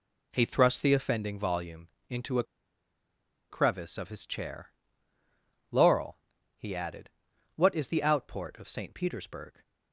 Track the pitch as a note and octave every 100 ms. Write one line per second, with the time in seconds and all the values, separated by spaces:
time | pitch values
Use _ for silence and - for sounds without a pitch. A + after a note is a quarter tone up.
0 | _ _ _ - A#2+ - B2+ - C#3+ C#3
1 | - A2+ G#2 G2+ G2+ F2 F2 E2 E2+ _
2 | _ B2 - B2 - _ _ _ _ _
3 | _ _ _ _ _ - C3+ F#2 E2+ -
4 | F2+ G#2+ - - E2 C#2 - _ _ _
5 | _ _ _ _ _ _ _ A#2+ E3+ A2+
6 | D#2 - _ _ _ _ G#2 F2+ E2+ F2+
7 | - _ _ _ _ - F3+ F#3+ - D#3+
8 | D3 D3 - G2+ E2+ - G2+ - F#2 -
9 | - G#2 - D2 D2+ _ _ _ _